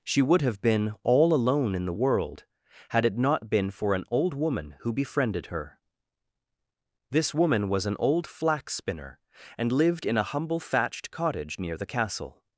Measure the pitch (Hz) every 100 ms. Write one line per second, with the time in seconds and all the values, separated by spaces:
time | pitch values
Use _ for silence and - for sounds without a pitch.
0 | - - 131 156 139 104 117 107 107 107
1 | - 127 165 156 120 147 120 92 90 90
2 | 135 113 76 73 _ _ _ - - 117
3 | 113 104 131 147 110 107 98 - 104 95
4 | - 120 175 139 156 110 76 73 117 117
5 | 139 - 123 92 - 82 76 _ _ _
6 | _ _ _ _ _ _ _ _ _ _
7 | _ 143 156 151 170 113 101 98 98 101
8 | 123 165 160 - 160 151 - - - 82
9 | 69 65 _ - - - 117 131 165 170
10 | 190 113 101 143 156 165 - 127 117 -
11 | - - 165 98 76 - 87 80 101 123
12 | 110 - 71 _ _